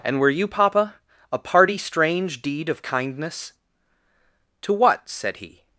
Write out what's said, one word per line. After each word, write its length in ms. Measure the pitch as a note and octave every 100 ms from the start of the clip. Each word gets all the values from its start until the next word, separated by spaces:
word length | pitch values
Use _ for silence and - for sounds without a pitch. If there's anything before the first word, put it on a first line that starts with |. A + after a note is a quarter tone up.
'And 160 | A#2 C3+
were 100 | C#3
you, 180 | D3 G3+
papa, 480 | - G3+ G#3 G#3 - _ _ _
a 80 | B2+
party 380 | - F3 F#3 G3
strange 640 | - E3 D#3+ F3 F#3 C3
deed 280 | C#3+ C#3+ D#3+
of 120 | D3
kindness?' 720 | - C3 C3+ C3+ D#3+ - - _ _ _ _ _ _ _ _ _ _ _
'To 120 | -
what?' 360 | G3+ A#3+ - -
said 280 | - G2+ -
he. 280 | F2 _ _